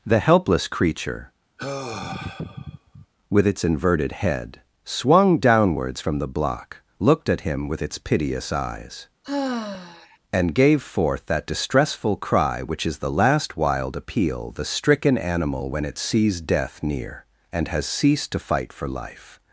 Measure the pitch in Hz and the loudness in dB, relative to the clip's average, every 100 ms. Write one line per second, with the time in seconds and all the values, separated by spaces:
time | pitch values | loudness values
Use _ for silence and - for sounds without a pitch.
0 | - 104 - 180 180 82 - - 85 76 | 2 2 6 4 6 0 0 0 0 0
1 | - 58 60 _ _ _ 135 139 127 104 | -8 -8 -12 _ _ _ -10 -8 -8 -10
2 | 95 95 - - - - - - _ - | -8 -8 -10 -10 -12 -12 -14 -16 _ -20
3 | - _ _ 101 98 95 87 78 87 85 | -20 _ _ 2 2 2 0 2 2 2
4 | 69 - 98 67 60 - _ _ - - | 0 -2 -2 -2 -6 -16 _ _ -12 -4
5 | 123 175 196 156 120 113 101 71 64 64 | 4 6 6 4 6 6 4 2 -4 -4
6 | - 73 69 71 71 58 - - _ _ | -2 -2 -2 -2 -2 -4 -10 -20 _ _
7 | 107 160 - 87 82 69 73 80 71 - | 2 2 2 0 0 -4 -4 -4 -6 -8
8 | - 107 71 62 - 73 62 55 60 - | -2 0 0 -4 -4 -4 -4 -8 -14 -18
9 | - _ - 285 269 240 208 190 180 170 | -20 _ -8 -6 -4 -6 -8 -12 -16 -20
10 | - _ _ 98 87 82 139 151 - - | -20 _ _ 0 2 4 4 4 0 0
11 | 78 69 - 76 - 78 - 131 151 - | 0 0 -2 -4 -2 -6 2 2 2 0
12 | 113 95 - 107 71 62 65 76 85 69 | -4 -2 0 2 2 -2 -6 -4 -4 -4
13 | 69 73 113 147 - 82 76 67 65 71 | -2 2 4 2 -2 -2 0 0 -4 -8
14 | - - 82 62 58 - 76 - - 147 | -4 0 0 0 -8 -8 -6 -2 2 4
15 | 147 127 87 85 76 67 67 73 76 - | 4 2 0 0 0 -2 -4 -4 -4 -6
16 | - 113 107 90 78 85 65 - 76 69 | 0 2 2 0 0 0 0 -4 -4 -4
17 | 55 - _ _ _ 85 78 78 73 - | -6 -12 _ _ _ -4 -2 -2 -4 2
18 | 143 147 - 92 - 73 62 - 71 64 | 2 2 -2 -6 -2 -2 -2 -8 -8 -6
19 | 55 - - - _ | -10 -16 -20 -20 _